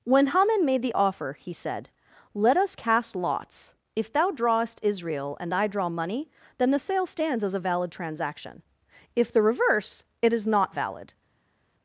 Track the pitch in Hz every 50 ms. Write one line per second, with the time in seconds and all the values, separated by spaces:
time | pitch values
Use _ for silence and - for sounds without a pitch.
0 | _ 240 254 269 277 269 - 370 392 427 453 415 339 277 262 247 226 254 - -
1 | 202 196 185 - 156 135 139 _ - 180 175 - - 151 123 104 120 - _ _
2 | _ _ - - _ _ _ 208 208 233 277 349 403 381 - - - 233 226 233
3 | 240 - - 180 180 156 135 - - _ - - - - _ _ _ _ _ 220
4 | 220 - - 196 339 392 330 240 233 240 226 226 233 226 - - - 208 208 185
5 | 170 165 156 139 139 143 143 - 175 170 180 185 214 214 190 202 185 175 170 170
6 | 165 175 208 262 320 _ _ _ _ _ _ - 247 262 277 285 - - 381 381
7 | 370 - - - 311 320 269 226 208 190 185 190 170 185 180 180 180 170 - -
8 | 180 160 156 156 165 143 151 - - - - - _ _ _ _ _ _ _ -
9 | - _ _ 233 240 - - 220 214 214 240 320 480 494 233 208 - - - -
10 | - _ _ _ - 233 233 226 202 220 214 202 190 - - 151 127 101 92 85
11 | - - _ _ _ _ _ _ _ _ _ _ _ _ _ _